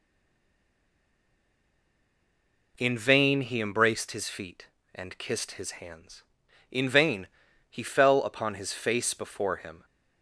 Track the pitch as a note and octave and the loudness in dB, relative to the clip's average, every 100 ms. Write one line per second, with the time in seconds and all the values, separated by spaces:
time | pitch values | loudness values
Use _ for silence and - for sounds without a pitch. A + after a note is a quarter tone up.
0 | _ _ _ _ _ _ _ _ _ _ | _ _ _ _ _ _ _ _ _ _
1 | _ _ _ _ _ _ _ _ _ _ | _ _ _ _ _ _ _ _ _ _
2 | _ _ _ _ _ _ _ - B2 A#2+ | _ _ _ _ _ _ _ -4 -2 0
3 | A2 C#3 C#3 C#3 A#2+ A#2+ G#2+ G2+ A2+ A2 | 4 6 6 2 -2 -4 -4 2 2 2
4 | - A2 - - F#2 - - _ _ - | -6 -8 -8 -10 -12 -14 -20 _ _ -14
5 | F#2 - - A#2 - - F#2 - F2 D#2+ | -14 -12 -6 -4 -6 -10 -12 -12 -16 -16
6 | D#2+ - _ _ _ _ _ B2+ C3+ C#3 | -20 -20 _ _ _ _ _ -2 4 4
7 | D#3+ G#2 F2+ _ _ _ _ - A2+ - | 4 0 -8 _ _ _ _ -12 -2 6
8 | C#3 C#3 G#2+ - A2 G2 F#2+ - - A#2+ | 6 6 0 -4 -6 -6 -8 -4 -2 0
9 | - - G#2 - G2+ F2 E2 D#2+ _ _ | -2 -6 -10 -4 -2 -2 -8 -18 _ _
10 | _ _ | _ _